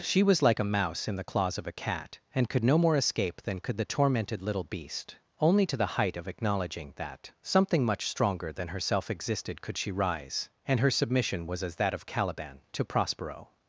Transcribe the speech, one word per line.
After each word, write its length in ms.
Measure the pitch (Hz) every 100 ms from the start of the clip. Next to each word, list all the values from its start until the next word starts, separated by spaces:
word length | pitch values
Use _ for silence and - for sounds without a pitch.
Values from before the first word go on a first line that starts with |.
She 220 | - 185
was 180 | 202 180
like 180 | 131 113
a 60 |
mouse 440 | 104 101 90 82 -
in 80 | 95
the 120 | 92
claws 300 | 107 92 92
of 100 | 85
a 60 |
cat, 460 | - - 85 - - _
and 140 | 131 120
could 160 | 127
no 140 | 113 160
more 180 | 165 151
escape 460 | - - 92 -
than 180 | - 95
could 160 | - 101
the 80 |
tormented 580 | 107 - 139 123 101 104
little 220 | 95 95
beast. 520 | 85 87 71 - - - _ _
Only 260 | 156 202 196
to 100 | 110
the 240 | 98 -
height 160 | 101 87
of 100 | 87
acknowledging 680 | - 110 101 87 85 71 -
that 360 | 76 135 - _
Something 420 | - 190 196 160
much 240 | 117 104 -
stronger 420 | - 110 90 82
than 180 | 78 87
herself 420 | 92 - 101 -
existed 500 | 92 - 107 - 85
could 160 | - 95
she 160 | 107
rise; 560 | 92 92 80 67 - - _ -
and 140 | 127
her 100 | 135
submission 560 | - 113 127 - 87 85
was 160 | 90
as 140 | 90 -
that 160 | 101
of 140 | 85 -
Caliban 560 | - 95 85 76 67 _
to 140 | - 113
Prospero. 640 | 120 95 - 80 - - _